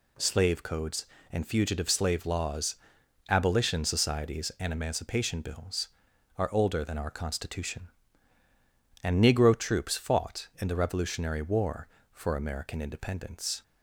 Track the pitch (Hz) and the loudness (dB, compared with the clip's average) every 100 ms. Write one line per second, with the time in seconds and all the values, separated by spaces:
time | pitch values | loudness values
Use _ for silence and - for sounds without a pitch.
0 | _ - - 101 90 82 - 80 78 - | _ -4 0 4 4 2 -2 -4 -4 -6
1 | - - _ 95 82 110 101 98 85 - | -12 -20 _ -6 0 2 2 0 0 2
2 | 95 87 85 85 78 73 - - - _ | 2 2 0 0 0 -2 -6 -6 -20 _
3 | _ _ - 98 90 101 120 82 76 80 | _ _ 2 4 6 4 2 0 0 0
4 | - 76 76 80 78 - 90 80 80 - | -2 -2 -4 -6 -8 -6 -4 -2 -4 -6
5 | - 120 117 82 78 78 87 - - _ | -4 -2 -2 -4 -8 -12 -8 -8 -8 _
6 | _ _ _ - 95 107 104 82 76 76 | _ _ _ -4 0 2 2 0 -2 -4
7 | 76 - 80 - - - 90 - 90 _ | -6 -6 -6 -6 -8 -8 -8 -10 -14 _
8 | _ _ _ _ _ _ _ _ _ - | _ _ _ _ _ _ _ _ _ -6
9 | 92 90 117 123 117 113 - 95 - - | 2 6 6 8 6 6 0 -2 -2 -6
10 | - 113 - - - - 90 87 87 92 | 2 0 0 -12 -14 -6 -2 0 0 0
11 | 87 - 80 78 78 107 92 - - _ | -2 -4 -4 -4 0 0 0 -4 -14 _
12 | _ - 87 73 76 69 - 78 73 - | _ -6 -2 -2 -2 -6 -6 -6 -6 -8
13 | - 92 - - - - _ _ | -6 -6 -10 -8 -8 -8 _ _